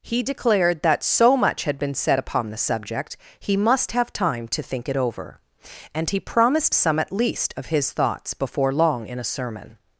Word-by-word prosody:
He 240 +1 -2
declared 205 - +1
that 160 -3 +2
so 245 +3 +6
much 255 - +1
had 145 -2 -2
been 140 0 -3
said 135 0 +1
upon 120 -4 -3
the 110 - -10
subject, 110 -2 -3 0.2
he 200 -1 -1
must 240 +6 +2
have 240 0 -1
time 135 - -2
to - - -2
think 125 -2 -7
it 135 - -2
over; 125 -4 -4 0.5
and 160 +1 -2
he 195 0 -1
promised 250 +7 +3
some 155 -2 +3
at - - -2
least 235 +5 0
of - - -8
his 150 -4 0
thoughts - - -2
before 135 -1 -1
long 145 -6 +1
in 125 - -8
a 125 - -3
sermon. 120 -5 -8
155 Hz, 200 wpm, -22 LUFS, -, 0.5 s, so